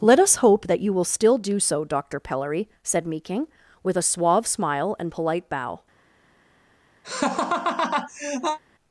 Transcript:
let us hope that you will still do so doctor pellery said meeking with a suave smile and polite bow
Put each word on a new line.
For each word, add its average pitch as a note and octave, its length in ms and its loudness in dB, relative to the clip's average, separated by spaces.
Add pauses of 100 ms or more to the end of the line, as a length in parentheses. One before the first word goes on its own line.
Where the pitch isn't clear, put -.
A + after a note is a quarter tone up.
let A#3 140 8
us F#4+ 200 4
hope G#3+ 280 6
that - 140 0
you G3+ 140 0
will F3+ 120 2
still A3+ 320 2
do G3+ 220 -2
so D#3 260 0
doctor C#3+ 340 -4
pellery D3 480 -4 (140)
said E3+ 240 -2
meeking F3 400 -6 (380)
with F#3 120 -2
a F3+ 60 0
suave F3 460 2
smile D#3+ 500 -2
and E3+ 160 -8
polite E3 380 -4
bow B2 320 -8 (3000)